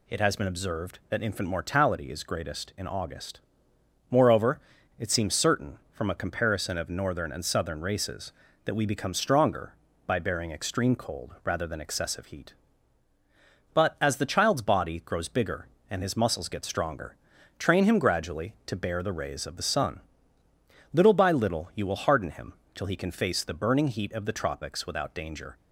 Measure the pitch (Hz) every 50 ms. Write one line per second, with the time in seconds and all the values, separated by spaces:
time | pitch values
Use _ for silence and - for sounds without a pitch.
0 | _ _ - 104 104 101 101 - 104 95 90 87 98 95 82 80 87 90 - -
1 | _ _ 110 104 101 110 98 - 104 85 92 87 - - - 143 151 127 95 76
2 | 73 64 71 78 - - 92 82 80 76 73 - - - _ - 92 - 95 98
3 | 90 73 - - - - - - _ _ _ _ _ _ _ _ _ _ _ _
4 | _ _ 127 123 127 123 113 107 107 123 156 - _ _ - _ _ _ _ -
5 | 120 101 - - 107 95 - - - 160 151 - - 71 - - _ _ _ -
6 | 110 101 87 - - 92 - - 117 110 104 95 - - 90 85 82 85 87 92
7 | 98 95 90 87 85 78 64 82 85 - - 110 90 85 80 76 80 95 104 -
8 | - - 58 52 - - _ _ _ _ _ _ _ - 104 110 110 101 104 -
9 | - 95 87 - - - 135 147 156 113 - 64 - - _ _ _ _ _ _
10 | _ - 95 90 82 95 90 85 85 82 76 - - - - 127 117 127 127 -
11 | - - 76 67 62 69 - - _ 92 87 85 85 80 82 78 76 - - -
12 | 82 - - - 62 - - 71 64 - - _ _ _ _ _ _ _ _ _
13 | _ _ _ _ _ _ _ _ _ _ _ _ _ _ _ 160 160 143 - _
14 | 147 143 127 - 139 - - 202 202 226 196 131 104 - 104 92 85 82 82 82
15 | _ - - 85 82 - _ 127 113 90 76 - - - _ _ _ _ 104 92
16 | 95 95 - 113 113 113 - - 87 - - 73 - - - 98 85 82 71 60
17 | 62 62 - _ _ _ _ _ - _ _ _ - - 165 190 196 208 233 208
18 | 135 107 87 85 78 87 76 78 82 107 - _ _ - 110 92 92 90 87 90
19 | 90 101 90 78 69 69 69 - - 80 80 - - - - 147 127 85 60 -
20 | _ _ _ _ _ _ _ _ _ _ _ _ _ _ _ - _ _ - 160
21 | 185 220 208 165 196 180 165 135 107 95 85 78 80 - - 104 101 90 98 -
22 | - - 143 123 95 76 - - 57 - - _ _ _ _ - 98 95 95 -
23 | - 90 - - 113 92 87 - - - 87 78 107 110 127 143 156 143 110 113
24 | 104 - - 110 101 110 107 - - 85 71 - 73 69 - - - - 80 80
25 | 73 71 _ 85 80 78 78 73 - 57 - _ _ _